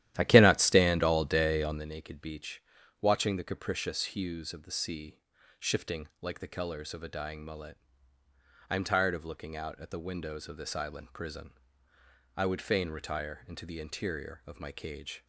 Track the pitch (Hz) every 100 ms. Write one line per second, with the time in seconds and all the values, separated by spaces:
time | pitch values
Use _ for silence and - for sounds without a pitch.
0 | _ - 90 117 101 85 - 95 90 85
1 | 80 80 76 80 80 78 76 76 76 78
2 | - 76 80 76 - - _ _ - _
3 | 104 104 107 95 87 95 - 90 - -
4 | - 101 90 82 80 82 78 - - 80
5 | 76 - _ _ - _ - - - 82
6 | 76 _ 85 85 85 - 87 78 76 82
7 | 80 76 78 78 76 78 76 73 _ _
8 | _ _ _ _ _ - - 95 95 98
9 | 95 87 80 78 80 78 80 - 73 87
10 | 85 90 80 78 80 78 73 78 76 71
11 | 71 - 82 73 73 _ _ _ _ _
12 | _ _ _ - 95 92 - 98 85 78
13 | - 76 76 76 - 85 85 82 78 -
14 | 101 78 71 - - - 71 - 85 73
15 | 78 -